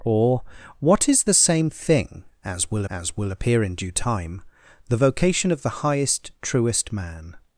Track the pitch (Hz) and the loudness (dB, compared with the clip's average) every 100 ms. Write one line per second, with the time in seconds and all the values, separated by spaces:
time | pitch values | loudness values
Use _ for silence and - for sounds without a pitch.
0 | 117 107 117 127 - - - - 143 208 | 2 2 4 2 -4 -16 -20 -2 4 4
1 | - 277 - 185 - 165 160 - - 151 | 4 2 4 4 4 2 0 -2 2 2
2 | 78 87 - _ 98 92 - 107 98 92 | 2 -12 -20 _ -10 -6 -4 -4 -4 -6
3 | 90 - 101 95 123 117 101 87 95 - | -6 -4 -6 -2 0 2 0 -4 -4 -2
4 | 120 107 82 90 - _ - - - 113 | 0 -2 -4 -12 -16 _ -20 -20 -4 2
5 | 135 - 180 185 185 156 131 - 151 143 | 2 4 2 2 0 0 -4 -2 -2 0
6 | 139 - - _ - 131 117 104 - 104 | -2 -4 -6 _ -2 2 2 0 -4 -6
7 | 87 82 82 - _ | -8 -12 -16 -20 _